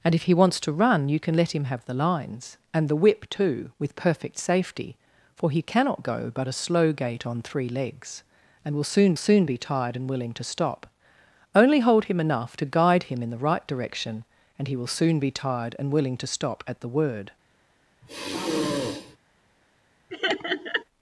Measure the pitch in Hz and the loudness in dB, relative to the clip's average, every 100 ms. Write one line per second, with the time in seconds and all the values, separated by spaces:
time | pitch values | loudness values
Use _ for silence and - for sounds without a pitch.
0 | 170 165 - 175 185 - - 151 233 185 | 2 2 2 6 4 4 -4 0 2 4
1 | 139 151 - 160 170 156 135 127 - 127 | 2 0 0 2 2 -2 -4 -6 -6 -2
2 | 160 170 120 113 - - _ 165 151 151 | 0 -2 -6 -12 -14 -20 _ -2 0 4
3 | 208 - - - 196 120 - _ 147 - | 4 4 -8 -2 -2 -2 -8 _ -8 0
4 | 180 156 - - - 180 180 - - - | 0 0 -6 -6 0 0 0 -8 -12 -14
5 | _ _ _ - 165 156 - 226 277 - | _ _ _ -2 0 0 0 0 2 -2
6 | - 117 117 127 131 - - 175 160 147 | -4 -4 -4 -4 -4 -4 0 2 2 2
7 | 127 117 120 120 - 147 123 123 123 - | -4 -4 -6 -6 -6 -4 -4 -4 -6 -8
8 | - - _ _ _ _ 156 147 147 202 | -16 -16 _ _ _ _ -6 -4 0 4
9 | 202 156 - 208 160 120 - 139 120 123 | 4 4 4 4 4 0 -2 -2 -2 -4
10 | 131 131 120 110 - - 156 - - _ | -4 -4 -4 -8 -10 -2 -2 -2 -14 _
11 | _ _ _ _ _ 190 247 302 240 220 | _ _ _ _ _ 6 8 6 6 4
12 | 214 180 160 127 123 - 143 165 175 175 | 4 0 2 0 -2 -6 -2 4 4 4
13 | - 123 117 117 147 175 - 131 117 - | 2 -6 -4 -2 -2 -2 -4 -6 -6 -8
14 | 117 110 - _ _ - - 131 123 - | -8 -8 -12 _ _ -10 -6 -4 -6 0
15 | 165 160 139 - 135 123 117 - 139 147 | 2 4 0 -2 -4 -4 -6 -6 0 0
16 | 135 123 127 - 139 107 - 123 120 135 | 0 -4 -6 -4 -4 -6 -10 -10 -4 0
17 | 151 107 98 _ _ _ _ _ _ _ | 0 -4 -12 _ _ _ _ _ _ _
18 | - - - - - 160 - 143 120 - | -20 -14 -10 -6 -4 -2 -2 -2 -4 -8
19 | - _ _ _ _ _ _ _ _ _ | -16 _ _ _ _ _ _ _ _ _
20 | _ 359 381 - 339 370 - - - _ | _ -6 -4 -4 -4 -6 -4 -8 -8 _